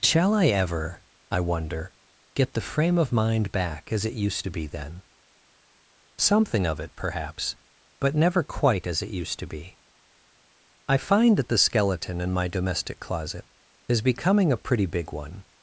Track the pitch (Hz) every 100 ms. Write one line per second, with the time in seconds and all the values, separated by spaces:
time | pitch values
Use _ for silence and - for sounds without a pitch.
0 | - 160 185 214 165 98 92 82 80 85
1 | _ _ _ 92 87 85 80 85 92 _
2 | _ _ _ - 131 - - - 170 175
3 | 156 113 110 110 101 95 90 78 - 110
4 | 110 123 101 - 98 82 76 80 71 85
5 | - _ _ _ _ _ _ _ _ _
6 | _ - - 208 220 107 87 76 80 -
7 | 90 82 78 - - - _ _ _ _
8 | 135 151 170 175 156 - 139 98 - 82
9 | 98 92 82 - 92 78 92 _ _ _
10 | _ _ _ _ _ _ _ _ - 135
11 | - 202 233 185 123 113 - 113 101 90
12 | - 87 90 90 90 92 92 87 - -
13 | - 87 78 - - _ _ _ - 120
14 | 117 120 175 202 175 120 - 117 95 87
15 | 82 80 73 95 - _